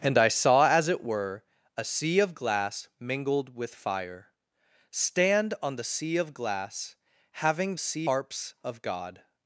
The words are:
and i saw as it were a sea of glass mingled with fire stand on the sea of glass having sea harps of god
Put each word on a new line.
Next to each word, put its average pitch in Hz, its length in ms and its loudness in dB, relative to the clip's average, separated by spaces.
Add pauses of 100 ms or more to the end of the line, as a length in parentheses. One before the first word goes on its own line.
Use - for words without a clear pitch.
and - 160 4
i 113 120 8
saw 135 380 6
as 156 200 4
it 175 160 -2
were 104 400 -4 (340)
a 117 60 -6
sea 165 360 0
of 196 140 2
glass 104 560 -2 (100)
mingled 135 560 -2
with 120 200 -8
fire 92 540 -6 (600)
stand 208 720 2
on 139 140 -4
the 120 80 -6
sea 160 320 -4
of 165 160 -2
glass 101 640 -6 (360)
having 170 460 0
sea 160 320 -4
harps - 580 -4
of 120 200 -10
god 90 400 -8 (220)